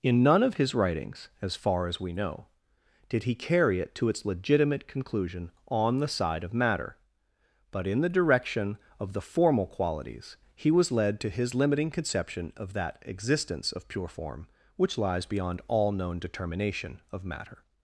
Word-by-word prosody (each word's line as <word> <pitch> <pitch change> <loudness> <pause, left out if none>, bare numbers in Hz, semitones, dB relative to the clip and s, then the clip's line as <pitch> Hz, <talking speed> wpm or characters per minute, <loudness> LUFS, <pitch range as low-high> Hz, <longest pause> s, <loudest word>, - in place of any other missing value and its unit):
In 125 -1 +6
none 150 - +8
of 255 -4 +3
his 135 -3 +2
writings, 95 -9 -1
as - - -3
far 90 -1 +1
as 85 0 -3
we 90 -2 -6
know, 95 -5 -5 0.6
did 110 -3 -1
he 120 -1 0
carry 135 - +3
it - - -8
to 120 - +1
its 110 - -2
legitimate 145 +10 +2
conclusion 90 -10 -5 0.2
on 115 +3 +2
the 150 +2 +1
side 80 - -1
of 90 - -9
matter, 115 -5 +1 0.7
but 95 -1 -5
in 100 +8 +1
the 175 +3 +1
direction 125 - +3 0.2
of 100 -2 -7
the - - -4
formal 160 - +3
qualities - - -5 0.2
he 155 0 +3
was 175 -4 +5
led 105 -2 +2
to 110 - -3
his 120 +3 -2
limiting 145 +4 +3
conception 95 - -3
of 100 -4 -10
that 100 -6 -4
existence 115 +11 -1
of - - -11
pure - - -5
form - - -11 0.3
which 185 -7 +2
lies 90 -4 0
beyond 90 -3 -3
all 105 -3 +3
known 90 -3 -3
determination 90 +2 -5
of 95 -1 -9
matter. 85 - -10
105 Hz, 175 wpm, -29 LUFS, 90-135 Hz, 0.7 s, none